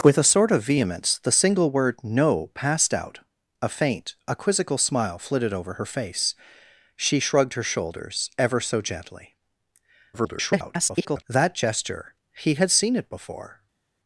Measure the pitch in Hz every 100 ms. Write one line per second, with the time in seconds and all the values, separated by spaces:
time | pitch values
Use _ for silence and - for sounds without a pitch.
0 | 147 143 143 202 220 160 107 143 98 85
1 | - - - - 190 196 165 135 131 -
2 | 110 117 156 90 80 - 139 156 - 90
3 | 82 - _ _ _ _ 113 - 147 104
4 | - - - 139 - 196 175 139 - 131
5 | 104 87 - 135 117 98 90 90 104 -
6 | 101 - - - - - - _ _ -
7 | - 143 - 143 135 127 110 - 85 -
8 | - - - - 123 123 - 113 101 90
9 | - 92 - _ _ _ _ _ _ _
10 | _ - 113 - - 190 - 175 - -
11 | - 147 - 123 175 - 113 110 - 87
12 | - _ _ - 160 147 185 - 220 247
13 | - 90 - 87 - - _ _ _ _